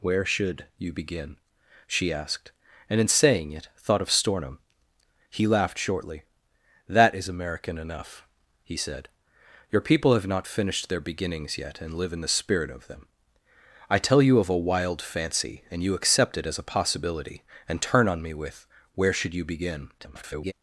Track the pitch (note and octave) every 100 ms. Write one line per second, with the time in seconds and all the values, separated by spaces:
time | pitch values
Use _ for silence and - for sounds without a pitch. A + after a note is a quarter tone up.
0 | F2+ F#2 F#2+ - G2 E2 - _ F2+ D2+
1 | D#2+ E2+ D2 - _ _ _ - _ -
2 | F2+ D2+ D2+ - - _ _ - _ A2
3 | G#2+ - D3+ G#2 D2+ D#2 - _ - G2+
4 | F#2 - - F#2+ C2+ C#2 _ _ _ _
5 | _ _ _ - G#2+ A2 F#2 - - F#2+
6 | - D#2 _ _ _ _ _ _ - G2
7 | A2+ F#2+ F#2 F2 F2 D#2+ - E2 D#2+ D#2+
8 | - - _ _ _ _ _ D#2+ - C#2
9 | - _ _ _ - - _ C3 - D#3
10 | C#3 A#2 F#2+ F#2+ - - G2 - - F2
11 | E2 E2 F2+ D#2+ D2 - C#2 - D#2+ E2
12 | F#2 E2+ D#2 - - F#2 D2+ B1+ - C#2
13 | - _ _ _ _ _ - - - G2+
14 | - C3+ C3+ B2+ F2+ F2+ F2 F#2 F2+ E2+
15 | - E2+ E2 - B1 - _ E2+ F#2 F#2
16 | - - B2 - D#2 - - - F2+ -
17 | E2+ D#2+ C#2+ - _ - - D#2+ - B2+
18 | G#2+ E2+ E2 D2+ D2+ - _ - _ -
19 | F#2+ F#2 F2 F2 E2 E2 F2 D#2 C#2 _
20 | - - - D2+ E2+ -